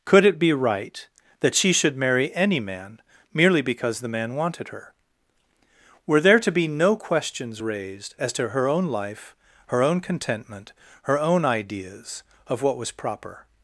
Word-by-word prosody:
Could 195 +1 +8
it 205 -3 +5
be 170 -2 +4
right 120 -9 -3 0.3
that - - +2
she 190 - +5
should 165 -4 +3
marry 130 +2 +1
any 185 -1 +2
man, 95 +1 -11 0.3
merely 165 -1 +5
because 120 -3 -4
the 125 - -8
man 115 +1 -5
wanted 165 +3 -5
her? - - -16 1.1
Were 150 0 +4
there 200 +7 +8
to 210 -3 -1
be 175 -2 +1
no 170 +8 +2
questions 135 - -4
raised 100 -3 -8
as 130 -3 -3
to - - -3
her 130 -1 -1
own 170 +6 0
life, 105 -6 -8 0.3
her 125 - 0
own 165 +7 +2
contentment, 115 - -7 0.3
her 140 +1 +1
own 165 +2 +2
ideas 100 -6 -5 0.2
of - - -4
what - - 0
was - - -6
proper? - - -10
135 Hz, 165 wpm, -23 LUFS, 110-170 Hz, 1.1 s, Could